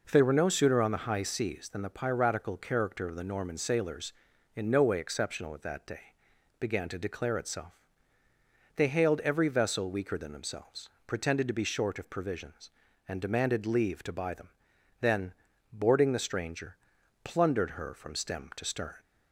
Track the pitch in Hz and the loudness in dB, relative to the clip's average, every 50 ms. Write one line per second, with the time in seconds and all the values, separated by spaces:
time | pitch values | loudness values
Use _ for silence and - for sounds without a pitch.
0 | _ - - 147 131 123 135 147 170 190 180 - 143 135 131 123 113 110 107 - | _ 6 6 6 6 8 6 4 4 2 4 4 4 6 6 4 2 2 0 -2
1 | - 120 107 101 98 - - - 120 90 69 - - - - 104 98 92 _ - | -2 -2 -2 -2 -2 -4 -4 -2 -4 -4 -4 -8 -14 -10 -8 -8 -8 -8 _ -4
2 | 131 131 127 123 123 117 110 107 - 113 92 - - - 131 120 107 95 - - | -2 -2 2 4 4 2 2 0 -4 -6 -8 -8 -4 -2 0 0 0 0 -2 -6
3 | 95 85 82 85 87 95 101 98 95 90 82 82 - - - 117 101 85 73 - | -6 -6 -4 -6 -6 -4 -4 -4 -4 -4 -6 -6 -2 0 0 0 0 -4 -8 -8
4 | - - _ _ _ _ _ _ _ _ _ 117 107 110 120 143 143 120 98 87 | -12 -14 _ _ _ _ _ _ _ _ _ -4 0 2 4 6 6 6 4 0
5 | 80 - - - 113 98 - - 90 78 76 73 - 80 73 71 _ - - - | -2 -4 -2 -2 -2 -2 -4 -8 -8 -8 -10 -10 -8 -10 -10 -10 _ -12 -14 -14
6 | - - _ _ _ _ _ _ _ _ _ _ - 113 110 101 90 90 - 90 | -14 -20 _ _ _ _ _ _ _ _ _ _ -2 0 0 0 0 -2 -6 -4
7 | 87 104 - - 123 120 113 92 - - - 87 78 82 _ _ _ _ _ _ | -4 -6 -4 -2 -2 0 0 -2 -4 -6 -8 -10 -10 -12 _ _ _ _ _ _
8 | _ _ _ _ _ _ _ _ _ _ _ _ _ _ _ - 151 131 139 165 | _ _ _ _ _ _ _ _ _ _ _ _ _ _ _ 2 2 4 4 4
9 | 165 156 151 147 - 151 143 160 160 151 127 127 113 101 - 110 95 92 92 101 | 6 6 4 4 2 0 2 4 2 4 4 2 2 2 2 -2 -2 -2 -2 -4
10 | 98 - 101 82 82 73 73 71 71 - - 73 - - _ - - - _ _ | -2 -2 -6 -6 -6 -8 -10 -10 -10 -10 -10 -10 -14 -16 _ -20 -20 -20 _ _
11 | _ - 117 113 - 147 139 139 131 123 110 113 104 - - - 110 101 92 - | _ -6 -6 -2 0 0 2 2 0 0 0 -2 -2 -2 0 0 -2 -2 -2 -6
12 | - _ - 101 90 98 90 80 78 71 - _ - - _ _ _ _ _ _ | -12 _ -8 -6 -4 -4 -6 -6 -8 -16 -18 _ -20 -20 _ _ _ _ _ _
13 | _ - 98 95 98 98 107 120 131 127 123 110 101 110 113 120 113 98 82 - | _ -8 -6 -4 -2 0 2 2 2 2 2 0 0 2 2 2 2 2 -2 -6
14 | - - 87 92 92 90 87 - - - _ _ _ _ _ _ _ _ _ _ | -8 -8 -6 -4 -4 -4 -6 -8 -12 -20 _ _ _ _ _ _ _ _ _ _
15 | 127 120 110 101 92 92 - _ _ _ _ _ _ _ 117 107 104 113 131 135 | 2 2 4 2 0 -6 -10 _ _ _ _ _ _ _ -8 2 4 4 6 6
16 | 143 139 127 113 - - - 95 85 82 82 - 82 87 - _ _ _ _ _ | 4 2 2 -2 -2 -2 -4 -4 -6 -6 -10 -12 -14 -14 -16 _ _ _ _ _
17 | _ _ _ _ _ - - 170 175 160 135 113 92 78 - 87 80 67 65 - | _ _ _ _ _ -4 2 4 4 4 4 2 0 0 -2 -8 -10 -10 -10 -12
18 | - 76 78 - - - 87 76 69 69 - - - - - - - - - - | -14 -10 -8 -8 -6 -6 -6 -8 -8 -14 -16 -10 -8 -8 -6 -6 -8 -8 -10 -16
19 | _ _ _ _ _ _ | _ _ _ _ _ _